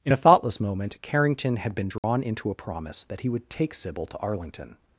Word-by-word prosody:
In 135 - +4
a 135 - +6
thoughtless 135 - +7
moment 100 -1 -4
Carrington 145 -4 +1
had 110 -2 -5
been 95 -1 -3
drawn 110 +6 -1
into 110 -4 -4
a - - -2
promise 80 -5 -3
that - - -11
he 125 - -2
would 120 0 -5
take 155 +5 -3
Sybil - - -4
to - - -12
Arlington. 100 -7 -7
115 Hz, 215 wpm, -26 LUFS, 100-135 Hz, -, thoughtless